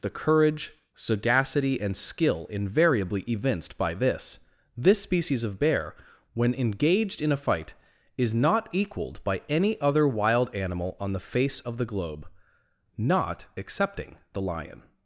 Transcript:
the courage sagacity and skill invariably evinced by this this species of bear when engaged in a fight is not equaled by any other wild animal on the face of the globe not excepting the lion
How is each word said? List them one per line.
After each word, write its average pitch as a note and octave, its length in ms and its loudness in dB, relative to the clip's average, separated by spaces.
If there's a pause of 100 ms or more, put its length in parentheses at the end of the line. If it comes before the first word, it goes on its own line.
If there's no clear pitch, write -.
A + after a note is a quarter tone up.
the G#2 80 -4
courage D#3 640 2 (220)
sagacity C3 840 0
and G2 160 -2
skill G2+ 520 0
invariably G2+ 800 2
evinced A2+ 500 -2
by E2+ 160 0
this A2 460 -2 (360)
this F3 260 4
species C3 420 0
of G2+ 160 -4
bear G#2 360 0 (380)
when A#2+ 220 2
engaged D3 680 0
in D3+ 100 0
a C#3 60 0
fight F2 380 -2 (420)
is A#2+ 160 0
not D#3 380 2
equaled G2 520 -4
by G2 240 -2
any F#3+ 320 0
other D3 280 4
wild A#2 480 2
animal F#2 440 -2
on G2 140 -2
the F#2+ 60 -2
face C3+ 400 0
of A#2 180 -6
the B2 80 0
globe E2+ 420 -6 (720)
not G#2+ 480 0 (100)
excepting - 600 -4 (160)
the G2 80 -2
lion E2+ 420 -6 (220)